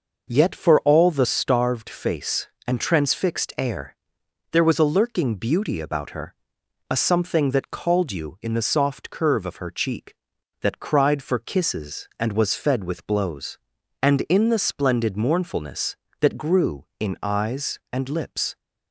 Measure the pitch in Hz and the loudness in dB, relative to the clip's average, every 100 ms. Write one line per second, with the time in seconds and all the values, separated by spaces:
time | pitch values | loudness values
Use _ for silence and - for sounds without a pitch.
0 | _ _ - 120 175 - - 151 143 156 | _ _ -2 2 2 2 4 4 6 6
1 | 175 143 123 - - 123 123 120 - - | 4 2 0 0 0 0 2 -4 -8 -6
2 | 117 78 - - - _ - 127 - 160 | -4 -4 -4 -8 -8 _ -4 -2 2 2
3 | 143 - 185 - - - 131 87 67 _ | 2 0 -2 -2 -8 -4 -4 -4 -8 _
4 | _ _ _ _ _ 165 160 156 151 165 | _ _ _ _ _ 2 4 4 2 2
5 | 233 - 135 101 113 175 208 90 78 76 | 0 0 -2 -2 0 0 0 -4 -2 -4
6 | 73 78 73 _ _ _ _ _ _ 135 | -4 -8 -10 _ _ _ _ _ _ -4
7 | - 175 170 165 143 131 - - - 175 | 0 0 2 0 2 0 -2 -8 0 0
8 | 160 95 78 - 113 113 - 156 143 - | 0 -4 -6 -8 -2 -2 0 0 0 -4
9 | - - 160 123 90 - 90 - - 117 | -16 -2 0 0 -2 -6 -8 -6 -6 -6
10 | - _ _ _ _ _ 104 - - 147 | -10 _ _ _ _ _ -4 -4 0 2
11 | 139 147 - 117 - 185 175 87 73 - | 2 0 -2 -4 -2 -2 -2 -6 -8 -14
12 | - - 113 101 107 - 151 123 90 87 | -16 -4 -2 2 0 0 0 0 -2 -6
13 | - 104 95 71 - - _ _ _ _ | -2 0 0 -4 -12 -16 _ _ _ _
14 | 139 143 - 190 226 226 - - 139 123 | 2 2 2 2 2 0 -2 0 0 2
15 | 113 98 120 175 175 85 73 - - - | 0 0 0 0 -2 -6 -6 -8 -8 -10
16 | _ _ 147 - 151 185 135 69 - _ | _ _ 0 0 0 2 2 -4 -12 _
17 | 104 92 104 101 107 139 - - _ 131 | -4 -4 -2 -2 -2 -4 -8 -10 _ -6
18 | 127 156 131 - - - _ _ _ | -4 -6 -6 -6 -8 -10 _ _ _